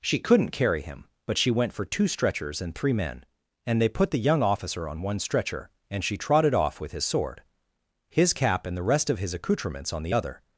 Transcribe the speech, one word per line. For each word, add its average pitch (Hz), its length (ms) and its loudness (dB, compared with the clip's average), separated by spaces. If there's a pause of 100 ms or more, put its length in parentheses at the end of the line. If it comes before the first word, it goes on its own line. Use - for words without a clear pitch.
She - 160 -2
couldn't 202 320 4
carry 90 320 0
him, 71 260 -12 (200)
but - 100 -2
she - 140 2
went 117 220 0
for 101 120 -6
two - 220 0
stretchers 78 520 -2
and 87 140 -6
three 139 200 0
men; 73 300 -2 (420)
and 113 160 2
they 113 60 6
put 185 220 2
the 156 80 -2
young 139 240 2
officer 95 480 0
on 78 140 -6
one 101 160 -2
stretcher, - 500 -2 (220)
and 98 120 -4
she 98 140 -4
trotted 151 380 4
off 78 260 0
with 76 100 -8
his 76 140 -4
sword, 80 380 -4 (680)
his 170 240 2
cap 104 320 0
and 90 100 -4
the 90 80 -2
rest 135 260 2
of 117 100 0
his 90 160 -4
accoutrements 85 580 -4
on 78 100 -4
the 87 120 0
other. 85 280 -2 (160)